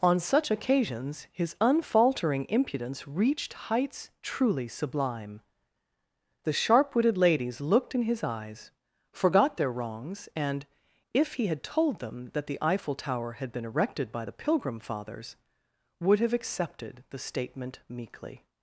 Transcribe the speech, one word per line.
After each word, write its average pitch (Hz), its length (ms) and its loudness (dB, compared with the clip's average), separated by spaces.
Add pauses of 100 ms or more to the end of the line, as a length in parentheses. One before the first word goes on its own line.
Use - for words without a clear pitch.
On 180 160 4
such 277 300 2
occasions 151 800 0
his 170 300 -4
unfaltering 226 880 4
impudence 160 580 -2
reached 208 460 0
heights - 560 -4 (140)
truly 156 440 0
sublime. 120 760 -4 (1000)
The 156 100 0
sharp 254 420 4
witted 226 240 4
ladies 143 420 2
looked 190 340 2
in 247 80 0
his 226 220 -2
eyes, 110 460 -8 (420)
forgot 190 460 4
their 143 120 2
wrongs, 120 640 -8
and, 143 300 -2 (480)
if 294 220 2
he 220 140 0
had 156 140 -2
told 311 360 0
them 123 340 -8
that 147 140 -4
the 143 160 -4
Eiffel 156 320 0
Tower 120 380 -4
had 120 200 -8
been 117 140 -6
erected 120 440 -2
by 117 140 -6
the 113 80 -6
Pilgrim 151 480 -2
Fathers, 107 560 -10 (680)
would 196 200 4
have 233 140 2
accepted - 760 -6
the 135 80 -10
statement 127 680 -6
meekly. 120 560 -12 (180)